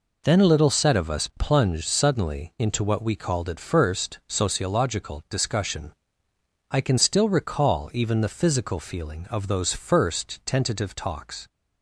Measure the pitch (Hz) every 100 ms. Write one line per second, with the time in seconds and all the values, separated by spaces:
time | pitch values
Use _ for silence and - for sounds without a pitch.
0 | _ _ - 180 196 151 151 - 151 113
1 | 78 76 - - - 147 104 80 - -
2 | 143 123 82 71 78 - 110 - 104 104
3 | 113 107 - 87 87 85 - 165 104 92
4 | - - _ - 101 - 95 107 131 107
5 | - 78 - 95 - 110 98 80 73 _
6 | _ _ _ _ _ _ _ 135 - 127
7 | - 190 214 170 - - 139 80 76 123
8 | 113 110 107 - 175 135 - 87 - 90
9 | 78 78 90 110 101 95 90 - - 180
10 | 87 - - - - 131 127 104 101 -
11 | 95 76 - - - _ _ _